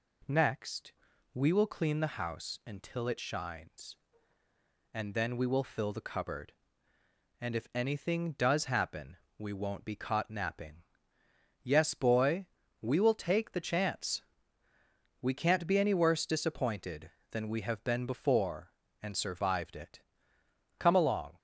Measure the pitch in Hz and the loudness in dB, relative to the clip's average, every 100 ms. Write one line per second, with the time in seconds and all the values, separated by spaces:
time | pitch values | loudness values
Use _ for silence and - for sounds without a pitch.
0 | _ _ - 147 135 127 - - - _ | _ _ 0 4 4 0 -10 -12 -14 _
1 | _ _ _ 127 139 190 214 - 156 151 | _ _ _ 2 4 4 2 0 -2 0
2 | 156 - 85 78 - - - 101 - 123 | -2 -2 -6 -6 -10 -10 -12 -12 -8 -4
3 | 120 117 - 98 85 82 80 - - - | -4 -4 -4 -6 -6 -10 -14 -18 -18 -20
4 | _ _ _ _ _ _ _ _ _ 113 | _ _ _ _ _ _ _ _ _ -8
5 | 104 107 117 123 123 131 131 - 104 107 | -4 -2 -2 0 0 0 -2 -4 -2 -4
6 | - 98 87 73 73 _ _ _ _ _ | -6 -6 -4 -8 -10 _ _ _ _ _
7 | _ _ _ _ 120 113 - 123 127 143 | _ _ _ _ -4 -4 -4 -4 -2 -2
8 | - 170 170 147 127 151 127 120 87 - | -2 -2 -2 2 2 2 2 0 0 -4
9 | 69 82 _ - 104 98 98 98 - 104 | -12 -18 _ -10 -6 -4 -4 -4 -6 -8
10 | - 110 - 107 90 - 78 78 _ _ | 0 -2 0 -4 -4 -6 -14 -14 _ _
11 | _ _ _ _ _ _ 120 139 160 - | _ _ _ _ _ _ 2 4 4 2
12 | 127 123 135 175 185 _ _ _ 113 156 | 4 6 4 0 -6 _ _ _ 0 4
13 | 220 220 - 202 220 170 - 170 190 - | 4 2 0 0 0 -6 -2 0 0 -4
14 | - - _ _ _ _ _ _ _ _ | -8 -8 _ _ _ _ _ _ _ _
15 | _ _ 127 131 170 180 165 196 202 185 | _ _ -4 0 2 2 2 2 4 4
16 | 165 160 - 160 160 - 127 104 92 78 | 4 2 0 0 -2 0 -2 -2 -6 -8
17 | 80 _ _ 110 107 113 104 113 - 120 | -12 _ _ -6 -2 -2 -2 -2 0 -2
18 | 123 127 - 120 95 78 85 _ _ _ | -2 -2 2 4 2 -4 -12 _ _ _
19 | 107 101 101 90 98 92 85 76 80 - | -8 -4 -6 0 0 0 -2 -10 -14 -16
20 | _ _ _ _ _ _ _ _ 175 185 | _ _ _ _ _ _ _ _ 4 6
21 | 151 95 73 87 | 4 0 -6 -14